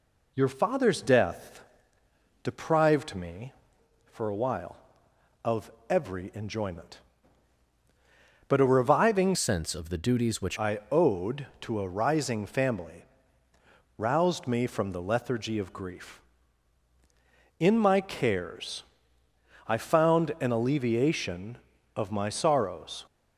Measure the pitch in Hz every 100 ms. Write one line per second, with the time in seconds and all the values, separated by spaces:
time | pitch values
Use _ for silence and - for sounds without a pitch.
0 | _ _ _ - 131 - 190 277 247 160
1 | - 127 90 - - - - _ _ _
2 | _ _ _ _ - - - 160 156 151
3 | - 98 87 87 131 _ _ _ _ _
4 | _ - 107 101 127 101 87 - _ _
5 | _ _ _ _ 117 113 - - _ 185
6 | 131 95 92 104 107 110 101 82 - -
7 | _ _ _ _ _ _ _ _ _ _
8 | _ _ _ _ _ 139 131 131 123 147
9 | 214 196 190 180 - 90 80 78 80 87
10 | 117 123 117 107 92 - 107 107 - 147
11 | 165 92 95 143 139 _ - 107 95 92
12 | 117 156 131 110 98 - 131 107 82 85
13 | - _ _ _ _ _ _ _ _ -
14 | 110 151 180 165 - 120 123 - 98 90
15 | 90 120 - 120 110 110 90 - 92 90
16 | - - _ _ _ _ _ _ _ _
17 | _ _ _ _ _ _ 170 226 208 196
18 | 190 - 127 92 85 - - - - _
19 | _ _ _ _ _ - - 113 - 160
20 | 160 165 160 - 131 117 123 147 123 113
21 | 143 165 - 90 104 117 _ _ _ -
22 | 101 104 104 - 165 143 98 85 - -
23 | - _ _